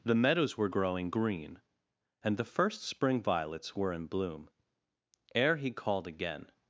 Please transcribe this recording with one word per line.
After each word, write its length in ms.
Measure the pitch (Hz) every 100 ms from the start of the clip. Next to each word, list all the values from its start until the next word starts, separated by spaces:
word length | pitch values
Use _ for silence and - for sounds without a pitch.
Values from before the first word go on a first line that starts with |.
The 120 | 113
meadows 420 | 113 127 170 135 -
were 120 | 104
growing 440 | 95 92 92 90
green 520 | 110 110 92 76 - _ _ _ _ _ _
and 140 | 110 104
the 60 |
first 400 | 117 - 196 -
spring 380 | - - 135 127
violets 560 | 104 87 78 80 - -
were 160 | 98
in 140 | 85 82
bloom 440 | 95 92 78 76 _ _ _ _ _ _ _ _
ere 220 | 113 139 160
he 140 | 135
called 380 | 113 - 98 87
again. 420 | 80 87 76 - _